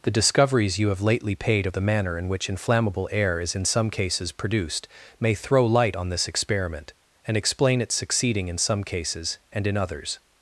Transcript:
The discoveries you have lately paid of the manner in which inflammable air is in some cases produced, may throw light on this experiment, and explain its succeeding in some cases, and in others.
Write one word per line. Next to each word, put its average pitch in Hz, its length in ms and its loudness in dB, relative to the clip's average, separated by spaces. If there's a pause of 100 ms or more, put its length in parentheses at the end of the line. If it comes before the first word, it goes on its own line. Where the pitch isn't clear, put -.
The 123 80 2
discoveries 110 680 4
you 104 100 2
have 98 120 -2
lately 107 340 0
paid 104 320 0
of 92 80 -2
the 95 80 -2
manner 98 360 0
in 90 120 -4
which 95 200 -4
inflammable 101 600 0
air 95 300 0
is 85 140 -4
in 95 100 -2
some 113 240 0
cases 92 420 -4
produced, 101 560 -4 (320)
may 113 160 2
throw 131 300 4
light 113 320 4
on 92 140 -4
this 87 180 -2
experiment, 90 680 -4 (320)
and 110 100 -2
explain 127 460 2
its - 140 -2
succeeding 101 520 -2
in 87 100 -4
some 104 260 0
cases, - 560 -6 (120)
and 101 140 -2
in 101 100 2
others. 85 440 -4 (220)